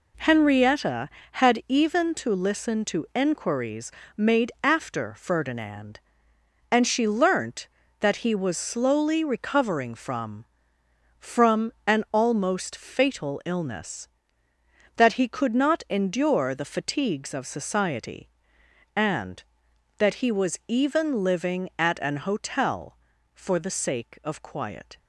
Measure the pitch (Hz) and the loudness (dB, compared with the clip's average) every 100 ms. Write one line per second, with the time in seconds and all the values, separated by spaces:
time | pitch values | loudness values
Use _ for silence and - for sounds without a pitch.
0 | _ - - 311 294 262 247 285 165 120 | _ -2 4 6 6 6 4 2 -2 -4
1 | 135 - - - 254 233 - 269 311 349 | -6 -12 -14 4 4 4 0 2 4 2
2 | 339 311 247 190 185 208 - - - 170 | 0 -2 -2 0 0 -2 -4 -2 -2 -4
3 | - 240 285 302 185 139 117 107 113 - | -4 0 0 0 0 -2 -4 -8 -12 -18
4 | - - 214 226 240 - 262 320 - 156 | -16 0 2 4 0 -2 0 0 -2 -8
5 | 107 110 - 170 147 120 104 104 104 104 | -8 -10 -2 -2 -2 -6 -8 -10 -14 -18
6 | _ _ _ _ _ _ _ 240 240 - | _ _ _ _ _ _ _ 2 2 2
7 | 220 208 330 277 113 - - _ _ _ | 0 2 2 2 -2 -10 -18 _ _ _
8 | 208 202 233 208 190 165 - 233 254 294 | 0 0 -2 0 -2 -4 -6 -2 0 2
9 | 302 320 311 233 - 285 233 160 123 113 | 2 0 -2 -4 0 0 0 -2 -4 -10
10 | - 120 113 104 113 _ _ _ _ _ | -6 -6 -6 -12 -18 _ _ _ _ _
11 | _ _ - - 233 220 226 _ - 214 | _ _ -6 4 6 4 -2 _ 2 2
12 | - 214 233 226 185 185 - - - - | 2 2 4 2 0 -2 -6 -14 -8 0
13 | 269 - 147 139 - 180 151 92 76 - | 0 2 -6 -6 -4 -4 -4 -8 -12 -16
14 | - _ _ _ _ _ _ _ _ - | -18 _ _ _ _ _ _ _ _ 4
15 | 233 233 254 - 269 233 285 320 - 196 | 4 4 -2 0 0 2 2 2 -2 -2
16 | 196 233 302 214 131 135 143 - - - | -2 0 2 2 0 -4 -6 -6 -4 -2
17 | 262 139 135 139 123 147 - 214 190 120 | -2 -2 -6 -8 -8 -10 -2 0 0 -2
18 | - - - _ _ _ _ _ _ - | -8 -14 -18 _ _ _ _ _ _ -2
19 | 214 151 92 92 _ _ _ _ _ _ | 0 0 -4 -12 _ _ _ _ _ _
20 | 208 - 247 196 185 - - 240 285 311 | 0 2 -2 0 -2 -4 -4 0 2 0
21 | 311 247 185 180 180 180 185 - 170 - | 0 0 0 0 -2 -4 -6 -2 -2 0
22 | 143 147 196 208 - - 208 98 73 _ | -4 -4 -4 -6 -6 -2 -2 -2 -10 _
23 | _ _ _ _ - 175 180 - - 127 | _ _ _ _ -2 -2 -2 -6 -4 -4
24 | - - - 151 - 156 110 62 - - | -6 -10 -10 -10 -12 -8 -8 -10 -18 -20